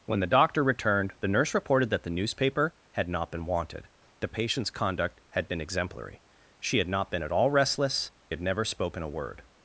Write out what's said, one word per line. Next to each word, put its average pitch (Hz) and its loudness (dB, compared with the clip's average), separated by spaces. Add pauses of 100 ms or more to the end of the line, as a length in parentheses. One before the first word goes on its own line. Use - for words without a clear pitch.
When 107 0
the 92 0
doctor 143 4
returned, 101 2
the 101 -2
nurse 107 2
reported 131 2
that 104 0
the 90 -6
newspaper 135 0 (160)
had 90 -2
not 85 -2
been 82 -6
wanted. 85 -4 (320)
The 104 -2
patient's 113 -2
conduct 90 -2 (100)
had 87 -2
been 85 -2
exemplary. 85 -6 (380)
She - 0
had 87 0
not 98 -2
been 82 -2
at 78 -4
all 107 4
restless, 139 0 (200)
had 80 -4
never 95 0
spoken 87 -4
a 78 -4
word. 73 -8 (220)